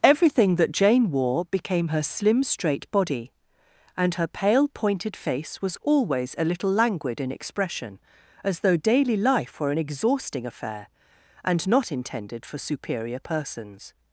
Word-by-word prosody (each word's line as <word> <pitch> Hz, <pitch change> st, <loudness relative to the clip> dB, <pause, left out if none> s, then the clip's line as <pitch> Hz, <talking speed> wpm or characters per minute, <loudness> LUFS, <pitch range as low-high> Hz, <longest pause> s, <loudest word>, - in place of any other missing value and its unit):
Everything 280 Hz, -, +6 dB
that 170 Hz, -1 st, +3 dB
Jane 215 Hz, +1 st, +5 dB
wore 135 Hz, +5 st, 0 dB
became 175 Hz, -2 st, -1 dB
her 155 Hz, 0 st, 0 dB
slim 215 Hz, -, +2 dB
straight 155 Hz, -, -1 dB
body, 145 Hz, -, -1 dB, 0.6 s
and 180 Hz, -1 st, +1 dB
her 170 Hz, -2 st, -1 dB
pale 245 Hz, -, +3 dB
pointed 210 Hz, -, -2 dB
face 145 Hz, +4 st, -5 dB
was 190 Hz, -3 st, -3 dB
always 175 Hz, -, +1 dB
a 165 Hz, -, +1 dB
little 175 Hz, +3 st, 0 dB
languid 195 Hz, -, +1 dB
in 130 Hz, -1 st, -3 dB
expression, 130 Hz, -, -5 dB, 0.5 s
as 190 Hz, -4 st, -1 dB
though 185 Hz, -3 st, +4 dB
daily 235 Hz, -, +3 dB
life 250 Hz, +5 st, +1 dB
were 145 Hz, -2 st, 0 dB
an 150 Hz, -, 0 dB
exhausting 150 Hz, -, -1 dB
affair 105 Hz, -3 st, -9 dB, 0.5 s
and 180 Hz, -1 st, 0 dB
not 245 Hz, -1 st, +3 dB
intended 120 Hz, -4 st, -7 dB
for 145 Hz, -, -9 dB
superior 125 Hz, -4 st, -5 dB
persons. 115 Hz, -12 st, -7 dB
170 Hz, 150 wpm, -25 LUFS, 135-210 Hz, 0.6 s, Everything